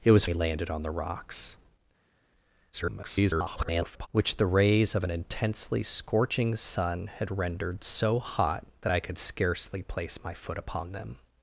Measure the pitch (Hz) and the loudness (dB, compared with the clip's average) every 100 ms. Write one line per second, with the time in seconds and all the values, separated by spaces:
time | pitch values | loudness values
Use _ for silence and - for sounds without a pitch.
0 | 117 107 - 82 82 80 82 80 78 78 | 8 8 6 2 0 -2 -4 -4 -4 -4
1 | 80 87 - - - - _ _ _ _ | -6 -8 -8 -8 -8 -12 _ _ _ _
2 | _ _ _ _ _ _ _ - 85 98 | _ _ _ _ _ _ _ -6 -6 -6
3 | 98 - 101 82 - - - 85 85 - | -4 2 4 4 0 -4 -2 0 -2 -6
4 | - 110 - - 98 95 101 107 107 101 | -2 0 0 0 2 6 6 6 4 2
5 | 92 85 87 - 107 107 - 117 107 - | -2 -4 -6 -2 -2 -2 -2 -2 0 -2
6 | - 110 123 - 117 110 - - 87 87 | 0 0 2 0 0 0 0 2 0 -2
7 | 98 - 98 95 90 87 90 92 - - | -8 -6 -6 -2 -4 -4 -6 0 2 4
8 | 110 117 - - 82 98 - _ - 90 | 4 0 -2 0 0 -2 -10 _ -2 -2
9 | - 90 - - 90 85 - 95 - - | -2 0 0 0 0 0 -4 -6 -8 -8
10 | 85 - - - - 82 - 82 85 101 | -4 -4 -4 -10 -10 -10 -6 -8 -6 -10
11 | - 127 _ _ | -12 -14 _ _